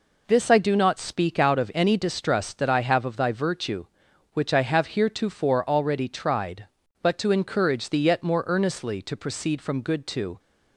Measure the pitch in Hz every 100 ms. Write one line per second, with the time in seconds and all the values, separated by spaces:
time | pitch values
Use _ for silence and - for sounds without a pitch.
0 | _ _ - 233 - 226 196 202 190 -
1 | - - 170 - 139 135 110 165 185 214
2 | 180 - - 117 - - 135 127 123 131
3 | 123 113 123 110 151 175 - 98 85 _
4 | _ _ _ - 143 135 131 160 151 208
5 | 214 - 214 - 143 127 - 147 147 143
6 | 127 - 160 120 92 90 - _ _ _
7 | 170 175 208 196 185 208 175 131 - 151
8 | 151 170 170 170 - 180 190 - 120 101
9 | - 143 143 - 160 147 - 135 120 160
10 | 139 131 95 90 _ _ _